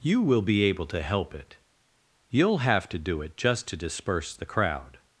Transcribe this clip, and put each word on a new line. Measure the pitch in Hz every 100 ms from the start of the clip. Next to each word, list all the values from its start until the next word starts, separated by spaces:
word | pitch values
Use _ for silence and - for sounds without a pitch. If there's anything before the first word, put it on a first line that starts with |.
"You | 151 240
will | 185 120
be | 101 104
able | 101 90 82
to | 85
help | 76 101 85
it. | 73 - - _ _ _ _ _ _ _
You'll | 120 190 190
have | 127 101 -
to | 87
do | 80 80
it | 76 -
just | 123 120 -
to | 82
disperse | 82 - - 87 -
the | -
crowd." | - - 95 71 69 - _ _